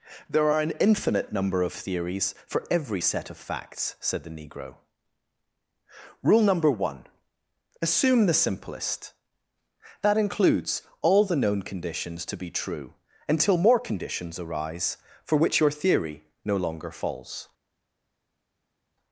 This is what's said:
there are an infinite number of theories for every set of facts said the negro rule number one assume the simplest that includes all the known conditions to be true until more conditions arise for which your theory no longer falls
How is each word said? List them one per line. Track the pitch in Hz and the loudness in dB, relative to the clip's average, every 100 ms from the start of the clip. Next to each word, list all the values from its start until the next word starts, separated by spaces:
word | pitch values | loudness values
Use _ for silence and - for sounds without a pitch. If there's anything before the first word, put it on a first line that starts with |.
| - - - | -20 -20 -2
there | 147 151 | 0 2
are | 151 | 2
an | 156 - | 0 2
infinite | 208 208 - 101 - | 2 4 2 0 0
number | 104 95 92 | 0 0 2
of | 90 | 0
theories | - - 90 87 95 - - _ | -2 -4 -2 -2 -2 -4 -6 _
for | 127 - | -4 0
every | 170 135 98 | -2 0 -2
set | - 98 - | 0 -2 -6
of | - | -14
facts | - 73 - - - - | -8 -8 -8 -8 -8 -6
said | - 87 | -6 -6
the | 82 | -6
negro | 80 76 71 67 - _ _ _ _ _ _ _ _ _ _ _ - - - | -12 -10 -10 -12 -12 _ _ _ _ _ _ _ _ _ _ _ -20 -20 -2
rule | 139 220 | 4 6
number | 208 180 151 | 6 4 2
one | 107 85 67 - _ _ _ _ _ _ _ | 2 -2 -4 -18 _ _ _ _ _ _ _
assume | 165 - 262 247 202 | -2 2 4 4 4
the | |
simplest | 156 113 92 - 73 - - - _ _ _ _ _ _ _ - - | 2 0 -2 -6 -8 -8 -8 -12 _ _ _ _ _ _ _ -20 -2
that | 208 208 | 2 2
includes | 208 - 185 101 - - - _ | 0 2 4 4 0 -8 -10 _
all | 170 196 | 4 4
the | 202 156 | 4 2
known | 110 101 | 2 0
conditions | 92 95 85 80 87 85 - | -4 -6 -4 -6 -8 -8 -8
to | 87 | -8
be | 90 | -6
true | - - 82 67 _ _ _ - | -6 -6 -6 -8 _ _ _ -2
until | 156 - 175 | 0 2 4
more | 196 240 | 6 4
conditions | - 98 80 - 87 82 | 2 -4 -4 -6 -8 -8
arise | 82 78 78 85 - - _ - | -6 -4 -4 -4 -6 -8 _ -20
for | - 147 | 0 2
which | 165 - | 2 2
your | 151 | 0
theory | 143 190 139 80 76 _ _ | 2 0 0 0 -8 _ _
no | 107 101 | -2 0
longer | 85 80 85 | 0 -4 -10
falls | - 85 65 - - - _ _ _ _ _ _ _ _ _ _ _ _ _ _ _ _ | -6 -6 -6 -10 -14 -14 _ _ _ _ _ _ _ _ _ _ _ _ _ _ _ _